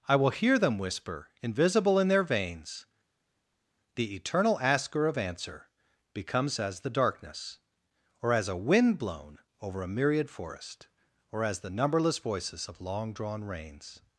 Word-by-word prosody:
I 140 - +6
will 135 -1 +5
hear 250 - +4
them 115 - +2
whisper, 95 -1 -6
invisible 185 - +4
in 190 - +4
their 195 0 +5
veins...' 90 - -4 1.1
The 110 -5 -3
eternal 195 - +1
asker 140 +3 +2
of 155 -3 -2
answer 90 -6 -6 0.4
becomes 130 +2 -2
as 100 -2 -4
the - - -5
darkness, - - -2 0.6
Or 120 0 +2
as 110 -4 +1
a 95 - -4
wind 205 - +4
blown 75 - -9 0.2
over 95 -2 -7
a - - -7
myriad 145 +9 +1
forest, - - -13 0.4
Or 110 +1 -3
as 100 -4 -3
the 100 - -10
numberless 160 - +1
voices - - -5
of - - -17
long 105 +4 -6
drawn 105 0 -7
rains. 80 -7 -12
115 Hz, 150 wpm, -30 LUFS, 95-155 Hz, 1.1 s, I